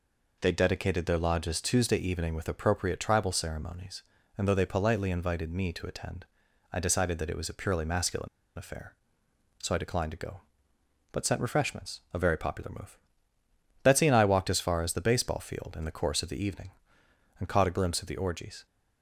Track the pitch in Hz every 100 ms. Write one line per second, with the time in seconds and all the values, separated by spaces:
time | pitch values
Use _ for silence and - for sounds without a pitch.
0 | _ _ _ _ 92 87 92 95 98 90
1 | 82 85 85 85 82 78 - 123 120 110
2 | 92 87 82 80 - 80 107 104 92 80
3 | - 107 95 - 82 78 80 85 92 -
4 | _ _ _ - 101 95 90 98 107 107
5 | 98 87 87 85 82 87 92 82 82 -
6 | 82 85 - _ _ _ _ 92 87 98
7 | 90 82 82 82 85 - - 87 78 87
8 | - - - _ _ - - - - _
9 | _ _ _ _ _ _ - 87 - 87
10 | 80 85 - 92 _ _ _ _ _ _
11 | _ - - 123 123 151 139 - - -
12 | _ 87 90 80 78 - - - - -
13 | _ _ _ _ _ _ _ _ 131 135
14 | 160 120 101 95 - 95 - 85 82 -
15 | 110 120 - 80 - - - 85 80 -
16 | 73 73 78 67 101 87 92 _ _ _
17 | _ _ _ _ 98 101 90 85 90 82
18 | 90 71 92 87 - - - _ _ _